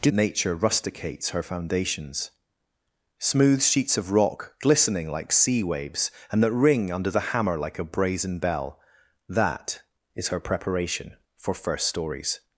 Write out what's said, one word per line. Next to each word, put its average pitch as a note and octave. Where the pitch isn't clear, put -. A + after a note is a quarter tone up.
Do -
nature G2+
rusticates -
her F2
foundations. F2
Smooth C#3
sheets -
of F#2+
rock, -
glistening G#2
like D#2
sea B2
waves, D2
and A2
that A2
ring A#2+
under F#2
the G2+
hammer G2
like D2+
a F2
brazen F#2
bell, D#2
that F2+
is -
her F2+
preparation -
for -
first -
stories. D#2